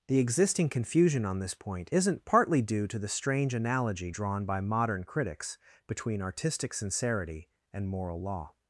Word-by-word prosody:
The 135 0 +4
existing 170 +7 +4
confusion 135 +1 +3
on 95 -1 -2
this 95 -1 -4
point 90 -4 -9
isn't 185 +1 +2
partly 215 - +6
due 105 -2 -1
to 110 +3 -6
the 105 0 -5
strange 135 +3 0
analogy 115 -7 -1
drawn 100 +3 -3
by 95 0 -2
modern 105 -2 0
critics - - -4 0.3
between 105 -3 -4
artistic 135 - -3
sincerity 95 -6 -2 0.2
and 100 -1 -5
moral 90 -3 -5
law. 95 -6 -7
105 Hz, 160 wpm, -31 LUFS, 95-135 Hz, 0.3 s, partly